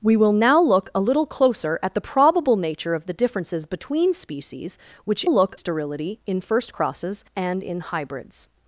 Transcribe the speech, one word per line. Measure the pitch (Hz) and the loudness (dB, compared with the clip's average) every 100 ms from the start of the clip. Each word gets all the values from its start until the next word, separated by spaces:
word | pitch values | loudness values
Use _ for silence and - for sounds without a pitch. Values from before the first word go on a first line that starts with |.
We | 214 220 | 4 4
will | 214 | 4
now | 208 233 302 | 4 4 6
look | 330 196 - | 6 2 2
a | 196 | -2
little | 196 277 311 | 0 0 -2
closer | - 262 226 156 160 | 2 2 2 -2 -4
at | 185 | -4
the | 208 | -6
probable | - 269 285 349 285 | -4 4 4 4 2
nature | 214 165 156 170 | 2 0 -4 -4
of | 165 160 | -4 -4
the | |
differences | 170 240 196 165 165 156 | -2 -2 -2 -4 -4 -6
between | 180 - 302 359 | -10 -4 0 0
species | 349 - 143 - 135 - - - - | 0 -4 -8 -8 -10 -10 -10 -14 -12
which | - 208 | -4 -2
look | - 240 196 | 2 2 2
sterility | - - 160 147 147 160 220 - | 0 -4 -4 -4 -6 -8 -8 -4
in | 185 | -4
first | - 226 - | 0 -2 -2
crosses | - 143 143 175 202 - | -4 -4 -2 -6 -6 -8
and | - 180 185 | -6 -4 -4
in | - 175 | -6 -8
hybrids. | 170 165 143 135 - - - _ | -6 -8 -6 -10 -10 -12 -12 _